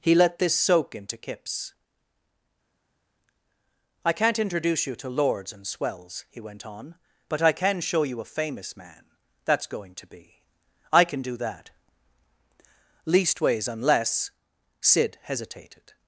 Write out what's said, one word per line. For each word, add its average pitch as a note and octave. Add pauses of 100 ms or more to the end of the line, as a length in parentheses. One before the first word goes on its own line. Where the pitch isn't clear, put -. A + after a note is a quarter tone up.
He E3
let F3
this F3
soak E3+
into G2
Kipps. - (2250)
"I -
can't A3+
introduce E3+
you C3
to -
Lords B2
and G2
swells," F#2
he -
went G#2
on, A2+ (340)
"but D3+
I D#3+
can F#3
show D#3+
you B2+
a -
Famous C#3+
Man, E2+ (400)
that's D3
going G2+
to -
be. - (480)
I E3+
can C#3
do B2
that. A2+ (1300)
Leastways D#3
unless" A#2+ (500)
Sid -
hesitated. - (140)